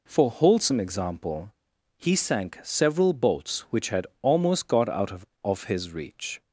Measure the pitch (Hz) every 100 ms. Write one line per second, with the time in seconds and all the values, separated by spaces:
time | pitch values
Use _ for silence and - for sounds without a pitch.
0 | _ - 127 - 170 220 - 127 92 95
1 | 90 85 87 78 101 _ _ _ _ _
2 | 170 185 - 117 92 - - - 151 156
3 | 185 143 120 76 - - - 117 - 92
4 | - _ 135 165 175 180 - 120 117 -
5 | 101 92 90 _ 98 95 - 95 87 82
6 | 71 - - - _